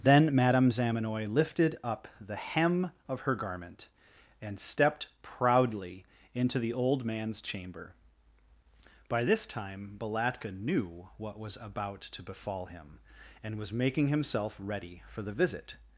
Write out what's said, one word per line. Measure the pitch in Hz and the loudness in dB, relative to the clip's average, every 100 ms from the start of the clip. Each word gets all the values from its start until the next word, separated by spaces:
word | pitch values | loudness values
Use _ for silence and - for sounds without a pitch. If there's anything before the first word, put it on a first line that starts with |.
Then | 131 143 156 | 10 8 8
Madame | 135 127 127 127 | 6 6 8 6
Zamenoy | 117 120 113 110 110 107 | 4 0 0 -2 -4 0
lifted | 120 156 - 160 160 | 2 2 2 2 2
up | 120 110 - - | -6 -6 -8 -18
the | 101 101 | -10 -8
hem | - 156 170 175 180 _ - | -2 2 2 2 -2 _ -8
of | 131 | -4
her | - | -2
garment | 113 107 90 87 90 - _ _ _ _ _ | -2 -4 -8 -10 -16 -20 _ _ _ _ _
and | 107 95 | -10 -8
stepped | - - 147 151 - _ | -6 2 2 2 -14 _
proudly | - - 123 127 127 107 90 92 - _ _ | -20 0 6 6 6 0 -8 -14 -18 _ _
into | 123 123 131 | 0 0 2
the | 113 | 0
old | 127 127 139 | 0 0 0
man's | 113 110 110 107 | -2 -4 -6 -6
chamber. | - 101 90 87 - - _ _ _ _ _ _ _ _ - - _ | -8 -10 -10 -12 -16 -20 _ _ _ _ _ _ _ _ -20 -20 _
By | 120 | 0
this | 123 220 | 2 0
time | - 120 98 98 101 101 | 0 -8 -8 -10 -12 -8
Balatka | 110 110 120 - 107 95 | -4 0 -2 -2 -10 -6
knew | 113 185 90 85 87 - | -2 -2 -2 -10 -16 -10
what | 107 107 | -10 -8
was | 107 - | -10 -10
about | 110 107 101 98 | -8 -6 -6 -6
to | - - | -12 -12
befall | 92 92 - 95 90 | -12 -10 -8 -6 -8
him, | 87 73 78 - - - - | -12 -16 -20 -20 -20 -20 -14
and | 110 107 | -8 -8
was | 104 | -6
making | 113 131 143 143 | 0 0 2 2
himself | 151 143 113 107 - | 2 0 -2 -4 -6
ready | 98 101 90 87 - | -6 -6 -6 -16 -12
for | - | -8
the | 104 | -8
visit. | 107 175 90 - - - | -2 -2 -2 -12 -16 -20